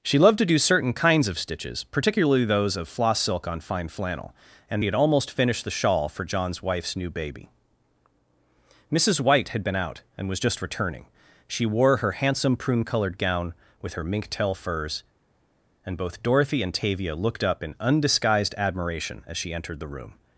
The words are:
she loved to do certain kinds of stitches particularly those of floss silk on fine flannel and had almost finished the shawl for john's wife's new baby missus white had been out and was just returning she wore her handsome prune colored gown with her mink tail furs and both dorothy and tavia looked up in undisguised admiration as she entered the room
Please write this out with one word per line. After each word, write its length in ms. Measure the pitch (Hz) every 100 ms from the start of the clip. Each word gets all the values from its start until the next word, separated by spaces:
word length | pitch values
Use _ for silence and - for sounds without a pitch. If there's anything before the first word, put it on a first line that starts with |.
she 140 | - 143
loved 220 | 190 220
to 60 |
do 120 | 185 156
certain 360 | - 185 127
kinds 340 | - 165 160 113
of 100 | 85
stitches 460 | - 78 - 60
particularly 600 | - - - 220 156 135
those 320 | 113 104 101
of 120 | 95 82
floss 320 | - 113 110
silk 280 | - 90 -
on 120 | 82
fine 280 | - 92 82
flannel 460 | - 92 85 - - - - _
and 140 | 107
had 100 | 104
almost 360 | 104 151 143 -
finished 340 | - 123 113
the 60 | -
shawl 400 | - 110 90 76
for 160 | - 85
john's 360 | 98 90 87
wife's 320 | 95 90 -
new 160 | 95 90
baby 400 | 82 76 65 - _ _ _ _ _ _ _ _ _ _ _ _ _ _
missus 320 | 160 220 160
white 280 | 127 143 -
had 140 | 113
been 120 | 101 95
out 260 | 85 - _ -
and 100 | 98
was 120 | 95
just 200 | 120 -
returning 460 | 92 - 95 65 - _ _ _ _
she 160 | -
wore 340 | 117 107 131 127
her 140 | 113
handsome 440 | - 139 135 139 123
prune 280 | - 120
colored 340 | 113 117 98 95
gown 360 | 95 90 87 - _ _
with 140 | 87
her 100 | -
mink 240 | 80 104 -
tail 260 | - 101
furs 500 | 95 - 80 76 - _ _ _ _ _ _ _ _
and 120 | - 87
both 260 | 90 -
dorothy 380 | 120 131 143 143
and 120 | 92
tavia 420 | - 107 95 90
looked 280 | 78 110 -
up 200 | 98 85
in 120 | 78 -
undisguised 760 | 113 156 143 - 113 107 101 -
admiration 680 | 98 90 87 80 - 55 -
as 100 | 82
she 160 | 87
entered 260 | 82 82 76
the 80 | 76
room 320 | 69 55 - _